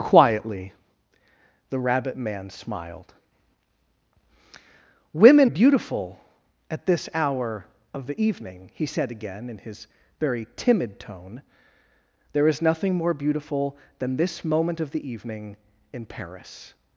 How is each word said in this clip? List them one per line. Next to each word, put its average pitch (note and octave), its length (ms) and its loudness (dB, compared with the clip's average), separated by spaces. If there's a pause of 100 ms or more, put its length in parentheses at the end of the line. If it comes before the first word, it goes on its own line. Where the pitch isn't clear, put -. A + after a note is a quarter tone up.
"Quietly," A2 720 6 (960)
the C3+ 80 -4
rabbit B2+ 400 0
man G#2 320 -4
smiled. E2+ 640 -10 (2000)
"Women B3+ 380 8
beautiful C#3 800 0 (440)
at - 180 -6
this F3 260 0
hour B2+ 520 -2 (280)
of C3 160 -8
the C#3+ 120 -8
evening," F#2+ 540 -4
he D3+ 140 -4
said C3+ 240 -4
again A2 400 -8
in G#2+ 80 -12
his - 280 -14 (320)
very B2 360 0
timid D3 440 2
tone. F#2+ 440 -14 (920)
"There D3 140 4
is D3+ 160 2
nothing E3 320 2
more E3+ 180 0
beautiful C#3+ 640 -2 (220)
than C3 180 -2
this F3 260 -2
moment E3 380 0
of D3+ 80 -2
the D3 180 -4
evening... G#2+ 500 -8 (360)
in A#2 140 -8
Paris." - 680 -12 (240)